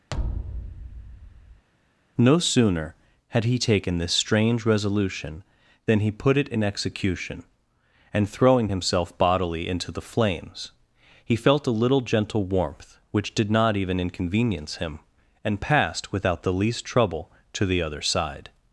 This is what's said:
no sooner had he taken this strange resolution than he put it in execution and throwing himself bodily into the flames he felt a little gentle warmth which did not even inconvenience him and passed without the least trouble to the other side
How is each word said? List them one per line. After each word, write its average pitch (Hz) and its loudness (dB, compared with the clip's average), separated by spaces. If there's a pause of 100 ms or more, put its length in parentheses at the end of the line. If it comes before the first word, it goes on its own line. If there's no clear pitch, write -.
(2250)
no 127 8
sooner 92 2 (320)
had 113 0
he 123 2
taken 92 0
this 85 -2
strange 110 2
resolution 101 -2 (400)
than 110 4
he 107 2
put 135 2
it 139 -2
in 110 -2
execution - -4 (680)
and 104 2
throwing 127 4
himself 92 -2
bodily 90 2
into 90 -4
the 90 -10
flames - -4 (540)
he 120 0
felt 139 2
a 131 0
little 123 2
gentle 107 0
warmth 90 -4 (120)
which 104 -2
did 104 0
not 110 2
even 92 -2
inconvenience 90 -2
him 80 -6 (440)
and 104 -2
passed 117 -2
without 92 -2
the 95 0
least 107 -2
trouble 82 0 (200)
to - 0
the 92 2
other 76 -6
side 73 -4 (240)